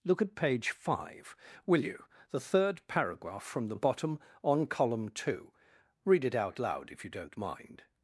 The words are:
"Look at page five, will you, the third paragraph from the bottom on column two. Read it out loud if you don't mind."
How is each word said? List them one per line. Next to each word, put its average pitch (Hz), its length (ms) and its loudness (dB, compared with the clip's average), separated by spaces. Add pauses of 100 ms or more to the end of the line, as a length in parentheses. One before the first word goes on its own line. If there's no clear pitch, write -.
"Look 180 180 2
at 202 120 0
page 131 380 0
five, - 640 -6 (320)
will 170 160 6
you, - 220 -6 (260)
the 139 80 -2
third 190 480 2
paragraph 95 560 -2
from 117 240 -4
the 107 80 -4
bottom 143 440 0 (220)
on 147 240 4
column 117 440 0
two. - 440 -4 (500)
Read 185 220 6
it 120 80 2
out 104 240 0
loud 73 340 -2
if - 140 -14
you 95 60 -10
don't 85 300 -10
mind." - 480 -8 (180)